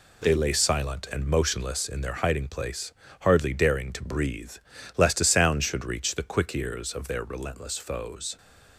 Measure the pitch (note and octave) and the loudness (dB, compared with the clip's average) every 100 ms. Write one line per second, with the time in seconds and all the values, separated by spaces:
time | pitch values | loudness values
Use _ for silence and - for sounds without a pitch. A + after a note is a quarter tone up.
0 | _ - E2+ D#2 D2 C#2 - D2+ C#2 C2 | _ -2 2 4 2 2 2 2 0 -6
1 | - C2+ C#2 D#2+ D2+ C2 B1+ B1+ - C#2+ | -6 -4 2 4 4 0 -4 -4 -6 -4
2 | C2 - F2 D2+ C2 - B1 - - _ | -6 0 0 0 -2 -6 -8 -8 -12 _
3 | - - F#2+ F2 C#2+ C2 D#2 C2+ B1+ - | -20 0 6 6 4 2 4 4 -2 -8
4 | C2 D2+ C#2+ A1 A1+ - _ - - - | -4 -2 -2 -4 -12 -18 _ -18 -8 4
5 | E2+ - - F2+ E2 D2+ D2 C2+ B1 A#1+ | 4 6 4 6 4 4 0 -4 -4 -4
6 | - - - - - C#2+ B1 A#1+ A#1 C2 | -4 -4 -2 0 0 -4 -4 -6 -8 -8
7 | C2+ B1 A#1 B1+ C2+ - - - - A#1+ | -4 -6 -4 -8 -8 -10 -8 -8 -6 -6
8 | A1+ - - - - - - | -6 -8 -10 -10 -18 -20 -20